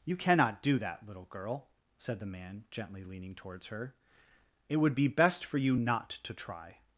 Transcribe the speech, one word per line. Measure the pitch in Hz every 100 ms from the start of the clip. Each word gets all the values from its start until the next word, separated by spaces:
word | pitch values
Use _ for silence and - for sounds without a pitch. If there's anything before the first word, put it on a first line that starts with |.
"You | -
cannot | 180 185 175 120 104
do | 143 131
that, | 101 87 104
little | 95
girl," | 87 95 101 143 - _ _ _
said | - 104
the |
man, | 101 92 92 101 113
gently | - 107 95
leaning | 92 95 92
towards | 95 95 90 -
her." | 107 127 _ _ _ _ _ _ _ _
It | 151
would | 156
be | 127 139
best | - 175 180
for | - 147
you | 135
not | 127 117 117 -
to | - -
try. | - - 85 82 - _